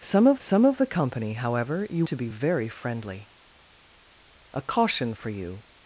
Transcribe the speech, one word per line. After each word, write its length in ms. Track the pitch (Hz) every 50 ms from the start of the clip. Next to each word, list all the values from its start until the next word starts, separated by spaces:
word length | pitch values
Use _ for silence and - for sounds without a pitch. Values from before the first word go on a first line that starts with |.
| -
Some 220 | - - 196 226
of 140 | 269 277 262
some 220 | - - 196 202 240
of 140 | 269 269
the 100 | - 269
company, 460 | 262 - 180 147 127 - 120 110 107
however, 520 | 110 113 123 117 120 120 117 127 156 185 208 -
you 160 | - 165 165
to 100 | - -
be 120 | 123 123
very 400 | 117 107 107 139 156 180 143 113
friendly. 600 | 117 - - - 120 117 117 110 101 95 98 110 - - - - - - - - - - - - _ - - - - - - - - - - - -
A 100 | - 131
caution 520 | - - - 233 226 214 - - 131 117 110
for 160 | - - 113
you. 380 | 104 101 92 85 92 104 - - - - -